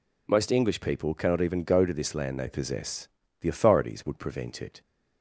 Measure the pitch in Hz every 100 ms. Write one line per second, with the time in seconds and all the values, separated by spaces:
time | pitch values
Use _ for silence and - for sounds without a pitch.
0 | _ _ - 104 104 123 113 90 - 71
1 | 80 80 92 87 87 90 80 92 92 73
2 | 71 78 67 67 64 - 65 57 50 -
3 | - _ _ _ 85 - 113 85 58 53
4 | - 69 - 65 60 - - - _ _
5 | _ _